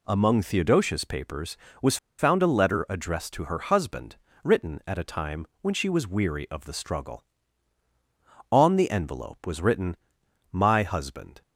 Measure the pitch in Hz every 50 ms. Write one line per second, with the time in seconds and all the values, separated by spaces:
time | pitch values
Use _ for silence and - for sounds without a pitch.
0 | _ - 104 98 104 107 120 113 98 - - 95 85 82 123 185 208 - - 69
1 | - _ - 69 65 - 71 71 80 - - _ - - - - - 135 - -
2 | _ _ _ - - 143 175 190 185 175 139 104 95 95 101 101 - - 98 87
3 | - 87 85 82 - - - - 80 73 85 82 - - 196 208 165 104 - 64
4 | 62 57 - _ _ _ _ _ - 147 208 - - 82 73 69 _ - 98 87
5 | 82 - - 90 78 76 76 80 80 _ _ _ - 196 196 - - 196 175 170
6 | 127 92 90 104 101 85 73 73 71 _ - 76 - - 76 - - - 85 73
7 | 67 - 60 - _ _ _ _ _ _ _ _ _ _ _ _ _ _ _ _
8 | _ _ _ _ _ _ - - - _ 113 135 151 175 190 190 185 - - 98
9 | 80 69 71 62 - - - _ - 90 80 76 85 110 120 90 95 90 82 _
10 | _ _ _ _ _ _ _ _ _ _ - 90 98 107 110 110 104 90 - 82
11 | 69 67 - - 50 - - - _ _ _